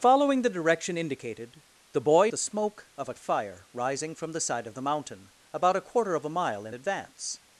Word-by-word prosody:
Following 265 +1 +7
the 245 - +3
direction 165 -2 +1
indicated, 125 -4 -7 0.3
the - - +1
boy 165 +9 +7
the - - -4
smoke 210 0 -2
of 135 -1 -6
a 125 - -6
fire 90 -2 -3
rising 135 +6 -3
from 160 0 -8
the 165 - -3
side 120 -5 -1
of 115 - -13
the 130 - -11
mountain, 130 -9 -4 0.2
about 180 +5 +4
a - - -2
quarter 225 -5 0
of 155 -1 -1
a - - -3
mile 155 - -2
in 110 - -10
advance. 135 +11 -5
155 Hz, 205 wpm, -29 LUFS, 125-185 Hz, 0.3 s, Following